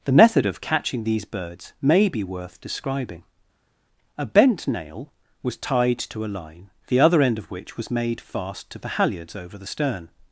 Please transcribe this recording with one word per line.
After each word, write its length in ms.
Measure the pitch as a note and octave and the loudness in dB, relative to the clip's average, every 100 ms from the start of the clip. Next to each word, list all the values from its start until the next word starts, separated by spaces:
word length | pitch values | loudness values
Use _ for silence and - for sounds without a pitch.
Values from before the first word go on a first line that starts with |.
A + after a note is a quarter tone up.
The 60 | - | 4
method 360 | C3+ A3+ - G#2 | 8 8 6 0
of 140 | - | -4
catching 420 | - D#3 - A#2+ | -4 -4 -2 -4
these 220 | A2 A2 | -2 -2
birds 480 | G2+ G2+ F2 F2 - _ | -4 -10 -10 -12 -18 _
may 300 | C3+ F3 G#3 | 2 4 4
be 140 | B2 | 0
worth 360 | F#2 F#2 F2 - | -6 -6 -8 -12
describing. 640 | A2 - C#3 C3+ A2 F2 _ _ _ _ _ _ _ _ _ - | -12 -8 -6 -6 -6 -12 _ _ _ _ _ _ _ _ _ -8
A 80 | |
bent 420 | C3 - C4 G3 - | 2 4 4 2 -2
nail 440 | G2+ D#2 D#2+ C#3+ _ _ _ | -4 -6 -12 -14 _ _ _
was 140 | B2+ - | -6 -6
tied 420 | - C3 B2 A#2+ | 0 2 2 0
to 260 | - G#2+ | -4 -6
a 20 | G#2+ | -6
line, 440 | G2 D#2+ E2 G2 _ _ | -6 -10 -16 -20 _ _
the 120 | B2+ | 4
other 220 | D#3+ E3+ | 6 6
end 160 | C3 A2+ | 4 2
of 140 | G2 | -4
which 260 | F2+ - - | -8 -8 -10
was 140 | A2 | -4
made 300 | A#2+ A#2 A#2 | -2 -2 -4
fast 500 | - G#2+ F#2 G2 - | -6 -6 -6 -8 -12
to 80 | - | -10
the 100 | - | -8
halyards 460 | - F#3 F#2 E2 | -2 0 -2 -8
over 240 | G2+ F2+ G2 | -10 -12 -12
the 80 | |
stern. 460 | G2 - C#3+ G2 E2 _ - | -12 -4 -2 -2 -10 _ -20